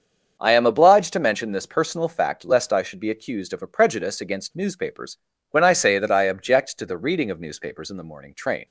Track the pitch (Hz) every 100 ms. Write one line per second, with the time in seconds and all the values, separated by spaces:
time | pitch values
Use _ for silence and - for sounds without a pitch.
0 | _ _ _ _ 110 120 120 113 175 202
1 | 175 190 123 104 113 98 - - 160 170
2 | 165 - 78 - 85 123 - 101 92 95
3 | 107 110 - 113 90 92 92 - 220 113
4 | 92 - 92 98 - 156 196 - - -
5 | 62 - _ _ _ 151 175 175 110 98
6 | 101 98 98 95 - 131 - - 95 87
7 | 120 180 117 85 80 73 80 76 78 98
8 | 82 73 69 - 135 80 -